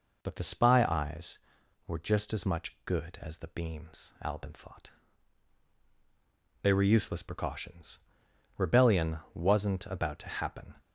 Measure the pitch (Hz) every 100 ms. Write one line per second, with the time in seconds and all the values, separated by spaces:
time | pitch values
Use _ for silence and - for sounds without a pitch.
0 | _ _ - - - - 120 127 - 82
1 | 73 78 - - _ _ _ _ - 82
2 | - 104 - 107 92 82 - _ - 85
3 | 80 - 82 76 - - 82 78 80 -
4 | - _ 78 76 76 73 - - - _
5 | _ _ _ _ _ _ _ _ _ _
6 | _ _ _ _ _ _ 101 98 98 110
7 | - 85 - 82 76 71 - 85 - -
8 | _ _ _ _ _ - 90 120 127 95
9 | 82 78 - 87 87 104 101 95 - 95
10 | 80 73 - - - - - - _